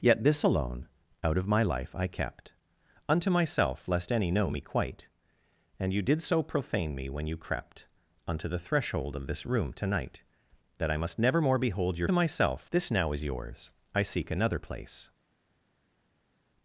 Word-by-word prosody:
Yet 115 Hz, -2 st, +6 dB
this 150 Hz, +1 st, +7 dB
alone 60 Hz, -4 st, +1 dB, 0.4 s
out 80 Hz, 0 st, +2 dB
of 90 Hz, +1 st, -1 dB
my 105 Hz, +2 st, +4 dB
life 65 Hz, -, -2 dB
I 90 Hz, 0 st, -1 dB
kept 90 Hz, -, -7 dB, 0.5 s
Unto 165 Hz, +5 st, +3 dB
myself, 165 Hz, -, +2 dB
lest 90 Hz, -1 st, 0 dB
any 105 Hz, -7 st, +1 dB
know 100 Hz, 0 st, +2 dB
me 75 Hz, -, -4 dB
quite; -, -, -4 dB, 0.7 s
And 95 Hz, 0 st, -1 dB
you 100 Hz, +2 st, +1 dB
did 150 Hz, -, +2 dB
so 165 Hz, -1 st, +4 dB
profane 110 Hz, -, -2 dB
me 65 Hz, 0 st, -6 dB
when 75 Hz, +3 st, -5 dB
you 80 Hz, +1 st, -4 dB
crept 80 Hz, -, -7 dB, 0.4 s
Unto 85 Hz, 0 st, -3 dB
the 90 Hz, +1 st, -3 dB
threshold 85 Hz, -, -1 dB
of 70 Hz, -1 st, -7 dB
this -, -, -3 dB
room 115 Hz, -, 0 dB
to -, -, -4 dB
night -, -, -3 dB, 0.6 s
That 80 Hz, -1 st, 0 dB
I 75 Hz, -, +1 dB
must 85 Hz, +6 st, -2 dB
never 125 Hz, +8 st, +4 dB
more 130 Hz, -4 st, +3 dB
behold 95 Hz, -8 st, -1 dB
your -, -, 0 dB
myself. 175 Hz, -4 st, +2 dB
This 175 Hz, +1 st, +4 dB
now 80 Hz, -3 st, +2 dB
is 75 Hz, +1 st, -3 dB
yours. -, -, -7 dB, 0.2 s
I -, -, +4 dB
seek -, -, -1 dB
another -, -, +1 dB
place. -, -, -8 dB
90 Hz, 175 wpm, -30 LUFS, -, 0.7 s, this